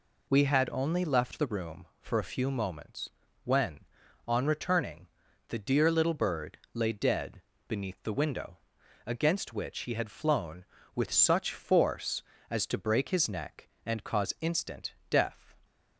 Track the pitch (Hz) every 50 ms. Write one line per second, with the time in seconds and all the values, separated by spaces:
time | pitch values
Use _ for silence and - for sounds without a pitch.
0 | _ _ _ _ _ _ 139 139 143 139 143 135 131 - - 131 135 151 170 180
1 | 180 160 135 123 127 - - - 147 127 107 95 87 80 80 - - - _ _
2 | _ - 120 110 98 - - - 127 135 139 127 110 95 82 76 - - - -
3 | - - _ _ _ _ _ _ _ 120 131 139 123 90 76 - - _ _ _
4 | - - _ _ _ - 120 120 131 147 151 151 - - 185 175 139 87 73 80
5 | 87 _ _ _ _ _ _ _ _ _ - 113 101 - 135 147 156 165 165 165
6 | 160 165 165 139 117 98 85 80 78 78 - _ _ _ _ 113 113 113 110 104
7 | - 131 107 85 71 - - 87 _ _ _ _ _ _ 110 104 98 95 92 _
8 | _ 117 104 120 151 156 120 82 - - 87 _ _ _ _ _ _ _ - _
9 | _ 110 120 - - 151 185 196 - - - 107 87 71 - - - 123 117 110
10 | 117 110 - - - 156 147 117 90 78 82 90 - _ _ - - _ _ 123
11 | 117 - - - - - 165 190 - - - - - - 185 175 123 78 62 -
12 | - - - - _ _ - _ _ _ 113 113 - - - 98 - 110 110 123
13 | - - - 175 - - 98 85 73 - _ - - _ _ _ _ 113 113 107
14 | - - - 104 101 - - _ 160 165 170 - - - 73 - - - - _
15 | _ _ - 143 104 - - - - - - _ _ _ _ _ _ _ _